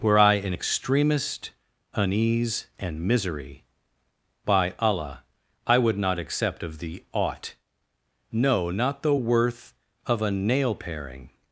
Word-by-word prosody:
Were 105 -1 +5
I 105 0 +9
in 100 -2 -1
extremest 140 +9 0 0.4
unease 115 +3 +1
and 85 -5 -5
misery, 85 - -2 0.8
by 95 -3 +3
Allah, 90 - -1 0.4
I 120 - +7
would 115 -5 +2
not 95 -2 0
accept 85 - -3
of 80 -2 -7
thee 85 +1 -8
aught; - - -3 0.8
no, 115 -7 +2
not 125 +8 -1
the 150 -2 +3
worth 120 - +1 0.3
of 120 -2 0
a 105 - +1
nail 110 +4 +1
paring! 70 -6 -10
105 Hz, 125 wpm, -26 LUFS, 90-120 Hz, 0.8 s, I